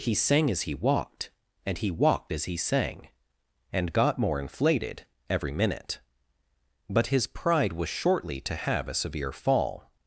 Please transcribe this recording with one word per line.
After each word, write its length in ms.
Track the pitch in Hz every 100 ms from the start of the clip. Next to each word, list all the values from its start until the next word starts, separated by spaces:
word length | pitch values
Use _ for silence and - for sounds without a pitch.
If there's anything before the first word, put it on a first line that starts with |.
He 140 | -
sang 340 | 107 - 147 151
as 140 | 90
he 100 | -
walked, 560 | 73 113 131 - _ - _ _ _
and 140 | - 90
he 140 | 104
walked 420 | 85 151 98 -
as 140 | 78 -
he 100 | 87
sang, 540 | - 139 95 87 - _ _ _ _ _ _
and 220 | 95 87
got 260 | 110 135 120
more 220 | 101 104
inflated 640 | 139 - 151 143 - - - _ _
every 220 | 92 73
minute. 480 | 76 104 73 - - _ _ _ _ _ _ _ _ -
But 200 | 101 117
his 180 | 135 -
pride 460 | - 170 165 113
was 180 | 82 82
shortly 500 | - 175 190 85 67
to 120 | -
have 340 | 78 - 101 65
a 60 |
severe 380 | - 78 76 69
fall. 580 | - - 127 62 50 - _